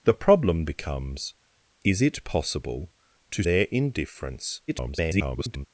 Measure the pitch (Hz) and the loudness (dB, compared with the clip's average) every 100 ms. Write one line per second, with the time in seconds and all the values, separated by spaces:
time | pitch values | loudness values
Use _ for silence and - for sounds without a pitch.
0 | - 110 - 196 104 82 80 - - 69 | 2 4 6 6 6 2 -2 -6 -6 -6
1 | 67 67 - - _ _ _ _ 95 95 | -6 -8 -12 -14 _ _ _ _ 0 4
2 | 139 - - 85 - - 65 60 87 _ | 2 0 -4 -2 -2 -6 -6 -8 -8 _
3 | _ _ _ - 87 90 - 123 139 117 | _ _ _ -2 2 2 2 0 0 -2
4 | 73 - 69 65 - - - - 60 - | -6 -6 -10 -8 -10 -10 -8 -6 -4 -2
5 | 82 95 71 62 - 71 69 | 0 0 -2 -4 -6 -8 -10